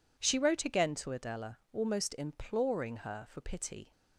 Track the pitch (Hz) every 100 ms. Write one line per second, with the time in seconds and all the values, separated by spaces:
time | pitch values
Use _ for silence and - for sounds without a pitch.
0 | _ _ - 262 294 320 269 196 160 147
1 | - 127 117 113 110 117 _ - 220 208
2 | - - 151 - - 220 262 208 117 117
3 | - 107 110 - - - - 107 104 _
4 | _